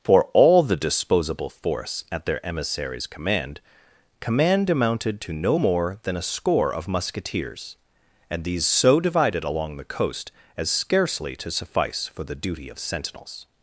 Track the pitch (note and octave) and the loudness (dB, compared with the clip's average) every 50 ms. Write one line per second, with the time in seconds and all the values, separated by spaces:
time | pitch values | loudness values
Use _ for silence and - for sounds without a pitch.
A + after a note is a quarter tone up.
0 | _ - G2 F#2 - - - G#2 B2+ D#3+ F3+ F3+ D#3 A#2+ F#2+ D2 D#2 D2+ - - | _ 8 6 6 6 6 6 8 8 10 8 6 6 4 0 0 2 -2 -2 -2
1 | - _ F#2+ F2 D#2+ D2+ D#2 - D2+ - - _ - E2+ D2 A#1 - - - - | 0 _ 2 2 2 0 -4 -4 -6 -8 -8 _ -4 -2 -2 -2 -4 -8 -10 -10
2 | - _ E2+ D#2+ - - D#2+ - - F2 E2+ D#2+ D2 - - - D2 C2 B1+ B1+ | -8 _ -8 -6 -2 -4 -4 -4 -4 -6 -6 -4 -4 -4 -6 -6 -6 -6 -6 -8
3 | - - - - D2+ F#2 G#2+ F2 C2+ C#2 D2 - _ _ _ - _ _ _ _ | -10 -10 -10 -6 -2 -2 -2 -2 -2 -6 -12 -16 _ _ _ -20 _ _ _ _
4 | _ _ _ _ - A2+ A2+ C3 D3+ F3 F#3+ G3 G3 F#3 E3+ C#3 A#2+ A2+ A#2 A2+ | _ _ _ _ -4 -2 2 2 4 4 2 2 2 2 2 2 2 0 0 0
5 | - A2 G#2 G#2 - - D#2+ D#2 E2 G#2 C#3+ F3 D3+ G2 F2 F2 E2+ F2+ G2 G#2+ | -2 -4 -4 -4 -8 -8 -6 -2 0 0 2 2 2 2 2 2 0 -2 -4 -6
6 | - F#2+ F#2 F2+ F2 - - - _ F3+ F3 A#2+ D2+ C#2 G#1 E2+ E2+ F#2 F#2 F2+ | -6 -4 -4 -4 -4 -6 -8 -2 _ 2 2 2 2 2 -2 -4 -4 -2 -2 -2
7 | - - - G#2+ - - - F#2+ C#2+ A#1 - - - - - _ _ _ _ _ | -2 -4 -8 -8 -8 -4 -4 -4 -4 -4 -10 -14 -16 -18 -20 _ _ _ _ _
8 | _ _ _ _ _ _ F2 F2 D#2+ F2+ F2+ E2+ D#2 - - - - B2+ C#3 D#3+ | _ _ _ _ _ _ -6 -4 -2 -2 -2 0 0 0 2 4 6 6 6 6
9 | E3+ F3 E3 E3+ D3 A#2 E2+ E2 D2+ D2 D2+ D#2+ D#2 D#2+ D2 C#2 C#2 _ - - | 2 0 0 2 2 2 0 -2 -4 -2 -2 -2 -4 -4 -6 -10 -12 _ -4 -2
10 | A2+ D#2 B1+ - - - _ - - _ _ - E2 D#2 - - - _ F#3 F#3+ | -2 -2 -2 -8 -12 -14 _ -20 -20 _ _ -6 -4 -2 -2 -4 -2 _ 0 2
11 | F#3 - - - D2+ C#2+ C2 - - E2+ - - - - - - D2 A#1 - - | 2 0 -2 -6 -6 -8 -8 -8 -8 -6 -6 -6 -8 -2 -2 -2 -2 0 -4 -8
12 | - - _ - D#2+ C#2 D2+ D2 - F#2 E2 D2 C2+ B1+ A1+ - - - - D#2 | -8 -8 _ -10 -8 -8 -8 -6 -4 -4 -4 -6 -8 -14 -12 -10 -8 -6 -6 -6
13 | C#2 - - - - - - - - _ _ _ | -6 -8 -12 -14 -16 -16 -18 -18 -20 _ _ _